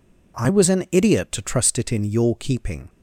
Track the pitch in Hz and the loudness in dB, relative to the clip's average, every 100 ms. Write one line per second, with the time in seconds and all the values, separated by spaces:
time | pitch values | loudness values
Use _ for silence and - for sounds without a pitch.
0 | _ _ _ - 131 196 175 190 - 180 | _ _ _ -4 2 4 4 2 0 2
1 | 214 123 85 - - 131 - - - 113 | 4 2 0 -10 -4 -2 -2 -2 -4 -4
2 | 104 110 117 113 - 120 - 73 65 _ | -2 0 0 -2 -4 -6 -6 -10 -14 _